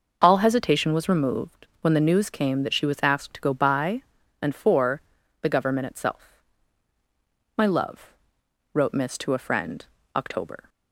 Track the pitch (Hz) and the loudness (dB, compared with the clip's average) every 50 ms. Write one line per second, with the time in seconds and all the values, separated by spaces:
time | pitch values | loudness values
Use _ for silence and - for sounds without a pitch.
0 | _ _ _ _ - 175 196 190 208 226 220 247 - - 147 147 - 156 156 160 | _ _ _ _ 6 6 6 6 4 2 2 2 2 0 0 0 2 0 -2 0
1 | - - 185 160 139 127 117 113 - - _ _ - _ _ _ - 165 160 151 | 0 0 0 2 0 0 -2 -4 -6 -10 _ _ -20 _ _ _ 0 2 2 4
2 | 151 160 175 196 208 - - - 143 135 135 135 139 - - - - 143 143 - | 4 4 2 2 0 -2 -4 -4 -4 -2 -2 -2 -4 -4 -2 -2 -2 -2 -2 0
3 | - 143 139 139 - - - - - 143 131 131 139 139 139 139 151 175 220 262 | 2 2 2 0 -2 -14 -18 -4 -2 -2 0 2 2 2 2 2 0 -4 -4 -6
4 | _ _ _ _ _ _ _ _ - 147 143 - - 220 185 139 127 123 135 151 | _ _ _ _ _ _ _ _ -4 -4 -4 0 2 2 4 4 2 0 -2 -4
5 | _ _ _ _ _ _ _ _ - 156 147 139 - 135 135 135 131 - - - | _ _ _ _ _ _ _ _ -4 -2 -2 0 0 0 -2 -2 -4 -8 -10 -4
6 | - 113 - _ - _ _ _ _ _ _ _ _ _ _ _ _ _ _ _ | -6 -6 -6 _ -18 _ _ _ _ _ _ _ _ _ _ _ _ _ _ _
7 | _ _ _ _ _ _ _ _ _ _ _ - 220 202 175 139 - - - - | _ _ _ _ _ _ _ _ _ _ _ 0 0 2 2 0 -2 -4 -10 -20
8 | - - _ _ _ _ _ _ _ _ _ _ _ _ _ 151 139 - - 139 | -20 -20 _ _ _ _ _ _ _ _ _ _ _ _ _ -2 -2 0 -2 -4
9 | 131 123 - - - - 131 127 - - 131 104 85 80 - 73 - _ _ _ | -4 -4 -8 -8 -4 -4 -4 -4 -4 -4 -4 -4 -4 -6 -12 -14 -16 _ _ _
10 | _ _ _ 139 - - - 90 85 - - - _ _ _ _ _ _ | _ _ _ -6 -6 -4 -8 -8 -8 -8 -14 -18 _ _ _ _ _ _